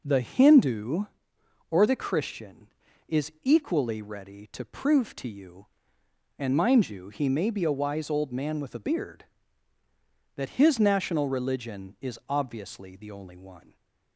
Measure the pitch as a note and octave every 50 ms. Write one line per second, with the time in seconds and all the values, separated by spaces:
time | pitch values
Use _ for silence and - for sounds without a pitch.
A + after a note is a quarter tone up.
0 | _ C#3 C#3+ B2+ B2 - - - C4 D4 D#4 C#4 E3+ C3+ A#2 G#2 G#2 A2+ D3 F#3+
1 | G#3 - _ _ _ _ _ _ _ _ _ _ _ _ D#3+ E3+ G#3 G#3+ C4 -
2 | - - G3 D#3+ - - - - A2 G2 F2+ - - _ _ _ _ _ _ _
3 | _ _ D#3+ D#3 C#3+ - _ _ _ B3+ D4 D#4+ D4+ - F#3 D#3 B2+ A#2 A2 A2
4 | G#2 G#2 G#2 G2+ G2 G2 G2+ G2+ G#2 - - - B2 _ - - - C#4 D#4 C#4
5 | A3+ - - - - A#2+ G2+ G2+ G2 F2+ F2 F#2 G#2+ _ _ _ _ _ _ _
6 | _ _ _ _ _ _ _ - C#3+ C3 C3 D3+ F3+ A#3 C4+ B3+ F#3 - G#2 F#2
7 | F#2 G2+ G#2 - D3 C3+ C3 D3 F#3 A3+ G3+ G3+ F3 D#3 C#3+ C3+ C#3+ C#3+ D3 D#3+
8 | D3+ - D3+ D3 D3+ C3+ B2 B2+ C#3 D3+ D#3 D3+ D3 B2+ - A2+ - C4 D#4+ D#4
9 | G#2+ E2+ E2 _ - _ _ _ _ _ _ _ _ _ _ _ _ _ _ _
10 | _ _ _ _ _ _ _ - C#3 - - - C#4 E4 C4 A3+ G#3+ G#3 G3+ F#3+
11 | - - F3 D3+ C#3+ C#3 C3 B2+ B2+ C3 C3 B2+ A2+ A#2 G#2 G2 F#2+ F#2 - _
12 | - C3 A2+ - _ - C#3+ C#3+ C3+ B2 - A2 G2 - - - G2 F#2+ F#2 F#2
13 | G#2 G#2 G2+ G2+ G2 F2+ F2+ F2+ F#2+ F#2+ F2+ E2+ - - _ _ _ _ _ _
14 | _ _ _